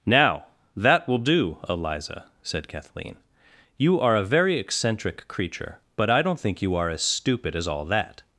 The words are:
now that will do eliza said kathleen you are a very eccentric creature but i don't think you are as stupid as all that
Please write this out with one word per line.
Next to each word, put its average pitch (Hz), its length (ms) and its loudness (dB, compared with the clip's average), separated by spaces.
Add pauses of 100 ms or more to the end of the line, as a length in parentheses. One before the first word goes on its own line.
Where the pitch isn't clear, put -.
now 123 400 4 (300)
that 120 320 4
will 123 120 2
do 117 380 0 (120)
eliza 80 560 -4 (160)
said - 260 -6
kathleen - 500 -12 (600)
you 165 220 2
are 117 160 4
a 104 80 2
very 165 340 2
eccentric 107 680 -4
creature - 520 -6 (160)
but 107 140 0
i 123 120 4
don't 175 180 -2
think 95 240 -2
you 92 140 0
are 85 140 0
as 80 120 -6
stupid - 540 -2
as 82 120 -2
all 76 180 -4
that 101 360 -4 (160)